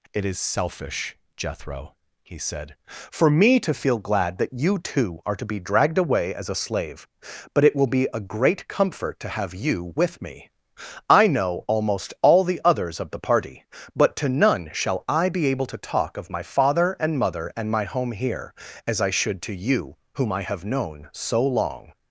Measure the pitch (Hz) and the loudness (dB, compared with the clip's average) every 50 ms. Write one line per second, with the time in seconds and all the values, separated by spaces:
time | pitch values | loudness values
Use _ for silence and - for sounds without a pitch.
0 | _ _ _ 107 95 98 92 - - - - 101 90 87 - - - 69 - - | _ _ _ -4 -4 -2 -4 -4 -6 -6 -2 -2 -4 -4 -4 -8 -10 -8 -8 -8
1 | - - - _ _ _ _ - - 80 - - - 73 69 67 69 - _ _ | -8 -8 -12 _ _ _ _ -6 -6 -6 -6 -8 -10 -10 -8 -10 -10 -14 _ _
2 | _ _ _ _ _ _ 90 76 - - 85 76 76 71 - _ _ - - - | _ _ _ _ _ _ -12 -8 -8 -8 -8 -8 -10 -12 -16 _ _ -20 -20 -18
3 | - - - - 170 151 147 156 196 240 262 254 - - 143 - - 139 123 110 | -18 -16 0 4 4 6 6 6 6 6 6 4 2 0 -4 0 2 0 0 0
4 | 92 101 104 101 90 87 90 92 117 - 127 120 139 180 208 185 - - - 143 | 0 0 2 2 2 0 0 -2 -2 -2 0 -2 0 0 0 0 -4 -2 0 0
5 | 120 92 165 - _ 104 104 - 123 104 107 101 90 - 98 110 135 160 160 185 | 0 0 -2 -6 _ -4 -4 -4 -4 -6 -6 -6 -2 2 4 4 4 6 4 0
6 | 180 147 123 98 87 92 98 - 98 - 95 - - - 113 101 85 76 73 - | 2 2 2 2 2 -2 -4 -6 -6 -6 -4 -6 -4 -2 -2 -2 -2 -4 -10 -14
7 | - _ _ _ - - - - - - _ 147 139 151 - 139 139 120 127 127 | -18 _ _ _ -18 -16 -16 -16 -18 -2 _ 4 4 6 6 4 0 2 2 0
8 | 131 - - 117 101 92 - 107 123 151 196 - - - - - 196 190 - - | 0 0 -2 -6 -6 -6 -2 2 2 2 2 0 -8 -12 0 0 0 0 0 -4
9 | - 80 76 _ - 98 - 110 101 87 90 92 117 151 117 87 87 87 85 147 | -6 -6 -6 _ -10 -6 -4 -4 -4 -4 -4 -4 -2 -2 -2 -2 -4 -4 0 0
10 | 175 175 - - - 80 67 - - _ _ _ _ _ _ - - - - - | 0 0 0 -8 -12 -12 -12 -14 -18 _ _ _ _ _ _ -18 -18 -16 -16 -18
11 | _ - 147 185 220 202 147 117 95 90 87 87 - - 110 110 107 107 101 95 | _ 6 6 8 8 6 4 2 2 0 -2 -4 -2 0 0 2 2 0 0 -2
12 | - - - _ - 143 165 185 185 170 185 147 - 175 160 107 92 85 82 - | -4 -10 -4 _ 6 6 6 6 4 2 -2 2 2 2 2 4 -2 -4 -4 -6
13 | 95 82 - - - - 120 113 - 71 65 - _ _ - - - - _ 127 | -8 -8 -8 -8 0 2 2 2 2 -2 -14 -16 _ _ -20 -20 -20 -10 _ 2
14 | 147 - - - 151 135 127 139 196 208 143 95 85 80 - - - 107 95 - | 2 2 2 -2 -2 -2 2 2 4 2 2 0 -4 -8 -8 -6 -2 -2 -2 -2
15 | - - 139 160 180 185 165 180 156 135 135 127 135 - - 107 - - - 123 | -2 -2 0 0 0 0 0 0 0 0 0 0 -2 -4 -6 -12 -8 -2 0 0
16 | 82 - _ 107 87 - 85 87 85 - - - 131 139 147 165 175 180 190 - | 0 0 _ -10 -8 -6 -8 -8 -8 -2 2 2 4 4 4 2 2 0 0 -2
17 | 160 160 160 135 113 95 85 85 82 90 - 117 110 110 110 110 104 92 - 131 | -2 0 0 0 0 0 0 -4 -6 -6 -6 -4 -2 0 0 -2 -2 -2 -4 -4
18 | 127 123 113 98 127 127 95 69 62 - _ - - - - - _ - 113 92 | -4 -4 -4 -4 -2 -2 -2 -4 -8 -12 _ -20 -20 -18 -18 -8 _ -4 0 0
19 | 104 98 92 - - 113 98 90 - - 101 90 92 123 135 104 78 67 - _ | 0 0 0 -2 -2 -2 -4 -6 -6 -10 -8 -6 -2 0 0 0 -2 -6 -14 _
20 | _ _ _ - 131 107 92 98 92 - 101 87 90 104 127 139 104 80 76 73 | _ _ _ -2 0 0 0 -2 -2 -4 -6 -6 -4 -4 -2 -2 -2 -4 -6 -12
21 | 76 - - - - - 120 117 131 139 127 113 98 73 65 60 52 - - _ | -16 -16 -14 -12 -6 -2 0 2 2 2 0 0 0 -2 -4 -10 -16 -20 -20 _
22 | _ _ | _ _